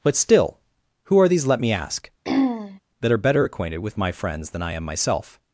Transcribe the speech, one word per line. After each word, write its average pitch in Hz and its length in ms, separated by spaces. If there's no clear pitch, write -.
But 143 120
still, - 420
who 196 140
are 185 100
these, 170 160
let 131 140
me 117 120
ask, - 380
that 117 100
are 117 60
better 139 280
acquainted 82 340
with 104 180
my 92 140
friends 78 400
than 87 100
I 85 120
am 80 120
myself? 78 560